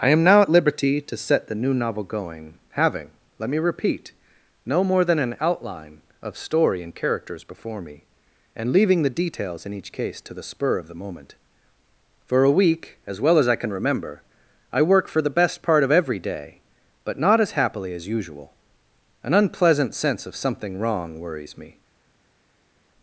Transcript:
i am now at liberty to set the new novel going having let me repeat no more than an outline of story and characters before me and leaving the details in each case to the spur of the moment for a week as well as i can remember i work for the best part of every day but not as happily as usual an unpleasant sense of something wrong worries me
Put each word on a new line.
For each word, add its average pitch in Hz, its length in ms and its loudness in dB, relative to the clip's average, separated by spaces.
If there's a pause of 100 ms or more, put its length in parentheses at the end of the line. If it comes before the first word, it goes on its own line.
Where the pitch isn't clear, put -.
i 117 60 4
am 160 140 6
now 202 180 8
at 196 100 4
liberty 147 520 2
to 120 160 -10
set - 320 0
the 107 80 -4
new 131 160 0
novel 113 320 -2
going 82 500 -8 (160)
having 98 380 -2 (280)
let 113 120 -4
me 151 100 -2
repeat 165 540 -4 (520)
no 160 200 2
more 185 180 2
than 160 160 2
an 120 220 -2
outline 87 600 -4 (200)
of 104 160 -10
story 120 460 0
and 85 100 -12
characters 95 500 -6
before 107 380 -12
me 78 220 -14 (520)
and 117 160 -2
leaving 180 300 4
the 143 80 2
details 117 560 -4
in 101 80 -6
each 98 220 -12
case 107 300 -6
to - 100 -14
the 90 100 -10
spur 131 340 -2
of 82 120 -8
the 85 100 -12
moment 87 360 -12 (920)
for 131 180 2
a 135 80 4
week 165 460 2 (100)
as 98 140 -6
well 160 160 6
as 131 100 4
i 120 80 4
can 113 160 -4
remember 95 500 -2 (520)
i 131 80 2
work 185 260 4
for 156 140 0
the 143 160 -2
best 175 240 0
part 156 200 4
of 135 100 2
every 143 280 2
day 78 400 -8 (460)
but 139 120 -4
not 190 220 4
as 208 120 0
happily 104 420 -2
as 85 120 -8
usual 82 460 -6 (720)
an 123 100 -2
unpleasant 170 640 2
sense 135 300 -2
of 92 100 -12
something 104 420 -6
wrong 90 420 -4
worries 78 380 -10
me 78 200 -18 (1300)